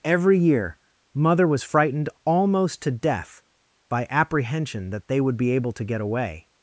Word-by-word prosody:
Every 180 +4 +4
year 130 - +2 0.4
Mother 170 +5 +4
was 145 -6 0
frightened 150 +1 +1 0.2
almost 190 +2 +2
to 150 - -1
death 120 -3 -4 0.5
by 120 0 -2
apprehension 140 -7 -1
that 105 -3 -9
they 135 +1 0
would 135 -3 0
be 125 +1 0
able 125 -2 0
to 110 - -8
get 110 +1 -4
away. 105 -7 -5
135 Hz, 165 wpm, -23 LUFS, 120-160 Hz, 0.5 s, Every